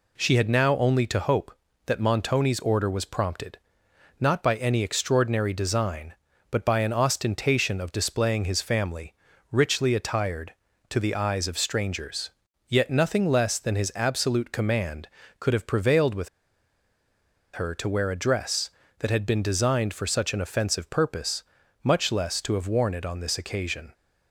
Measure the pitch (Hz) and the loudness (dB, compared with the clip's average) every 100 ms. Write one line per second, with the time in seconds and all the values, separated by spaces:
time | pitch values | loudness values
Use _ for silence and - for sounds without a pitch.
0 | _ - - 123 107 120 139 143 123 131 | _ -6 2 2 4 4 4 4 2 2
1 | 120 101 - 127 - - _ _ - 110 | 2 0 2 0 -2 -20 _ _ -4 0
2 | 110 113 - 135 139 117 110 107 101 95 | 2 2 0 0 0 0 0 2 2 -2
3 | - - 95 85 - - _ _ _ _ | -4 -2 -4 -4 -12 -14 _ _ _ _
4 | - _ 135 170 - 110 123 120 101 - | -20 _ 0 2 0 2 2 2 0 -2
5 | - 127 120 113 104 95 95 113 107 78 | 2 2 4 2 0 0 0 0 0 -4
6 | 80 - _ _ _ 113 120 113 110 113 | -12 -18 _ _ _ 0 2 2 2 2
7 | 131 - 117 104 - 135 - 95 90 107 | 0 2 -2 0 2 2 0 -2 -4 -4
8 | - - 113 110 95 92 - 113 95 82 | -4 0 0 0 0 -2 0 -2 0 -6
9 | 82 _ _ _ _ 117 147 - 131 117 | -12 _ _ _ _ 2 2 2 2 0
10 | - 110 101 80 82 _ _ _ _ 120 | 0 -2 -2 -4 -10 _ _ _ _ -2
11 | 107 101 104 98 92 85 - 113 98 90 | 0 0 -2 0 -4 -4 -2 -2 -2 -4
12 | 71 - - _ _ _ _ 120 - 135 | -8 -10 -10 _ _ _ _ 2 4 2
13 | 165 208 185 127 113 - 117 104 101 - | 2 2 4 2 2 -2 0 0 0 0
14 | 120 120 135 120 120 - 107 117 87 78 | -2 0 0 0 0 -2 0 0 -2 -8
15 | 78 - - _ - 117 - 113 104 156 | -14 -20 -20 _ 0 0 0 0 4 4
16 | 147 98 90 _ _ _ _ _ _ _ | 2 -2 -8 _ _ _ _ _ _ _
17 | _ _ _ _ _ - 85 85 104 101 | _ _ _ _ _ -8 -6 -4 -2 0
18 | 98 92 123 123 - - - _ _ _ | 0 -2 0 0 0 -6 -6 _ _ _
19 | 107 110 101 107 104 92 120 131 107 - | -2 0 0 0 0 0 2 2 -2 -4
20 | 98 - 104 107 90 - 107 - - - | -4 -2 -2 -4 -2 -2 -2 -4 -2 -2
21 | 156 82 - - _ _ _ _ 123 170 | 0 -2 -6 -8 _ _ _ _ 0 2
22 | - 107 85 - - 104 92 113 117 87 | 2 -2 -2 -4 -2 -2 0 0 0 -2
23 | 87 87 85 - - 104 90 82 78 _ | -6 -6 -4 -6 -4 -4 -4 -6 -10 _
24 | _ _ _ | _ _ _